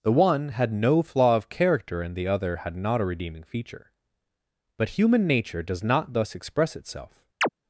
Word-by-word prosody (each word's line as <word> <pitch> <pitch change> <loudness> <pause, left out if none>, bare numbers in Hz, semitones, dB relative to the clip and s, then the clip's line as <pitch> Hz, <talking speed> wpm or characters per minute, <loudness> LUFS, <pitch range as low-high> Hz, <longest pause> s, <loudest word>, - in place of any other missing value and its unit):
The 110 - +3
one 150 -1 +4
had 125 -3 -1
no 125 +10 +3
flaw 130 -7 +4
of 110 - -4
character 160 - 0
and 85 +1 -8
the 90 0 -4
other 95 -3 -1
had 85 +1 -8
not 105 +6 -1
a - - -1
redeeming 85 -3 -7
feature. 120 +6 -10 0.9
But 110 - -2
human 225 -1 +5
nature 115 - 0
does 90 +3 -6
not 130 +3 +1
thus 110 -2 -2
express 160 +1 -2
itself. - - -14
115 Hz, 180 wpm, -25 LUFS, 90-145 Hz, 0.9 s, human